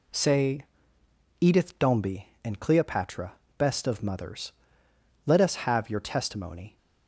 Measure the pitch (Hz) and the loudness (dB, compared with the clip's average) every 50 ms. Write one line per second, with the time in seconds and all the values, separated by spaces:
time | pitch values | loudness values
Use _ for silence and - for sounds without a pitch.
0 | _ _ - - - 151 139 139 135 135 135 139 - _ _ _ _ _ _ _ | _ _ -6 -2 0 2 2 2 2 0 -2 -4 -10 _ _ _ _ _ _ _
1 | _ _ _ _ _ _ _ _ 175 175 170 185 - - - _ - 131 127 113 | _ _ _ _ _ _ _ _ 4 6 6 4 2 0 -2 _ 2 4 4 2
2 | 98 95 95 98 - _ _ _ - 117 104 - - - 156 165 156 - - 101 | 0 -2 -6 -8 -12 _ _ _ -8 -8 -8 -6 0 2 2 2 2 0 -2 -4
3 | 90 - - - 90 98 - _ _ _ _ _ 143 139 - - - 135 113 101 | -4 -4 -8 -10 -10 -10 -12 _ _ _ _ _ -2 -2 0 -2 -4 -4 -4 -2
4 | 98 101 95 90 87 - - - - - _ _ _ _ _ _ _ _ _ _ | -4 -6 -6 -6 -10 -12 -12 -12 -14 -14 _ _ _ _ _ _ _ _ _ _
5 | _ _ _ _ _ 143 151 180 196 165 - - - 131 120 117 104 - 107 104 | _ _ _ _ _ 4 4 6 4 2 0 -4 -2 0 0 0 0 -2 -6 -6
6 | - - - 127 - - - 104 92 85 85 87 92 107 _ _ _ _ _ _ | -6 -4 -4 -4 -4 -4 -8 -8 -10 -10 -10 -12 -14 -16 _ _ _ _ _ _
7 | _ | _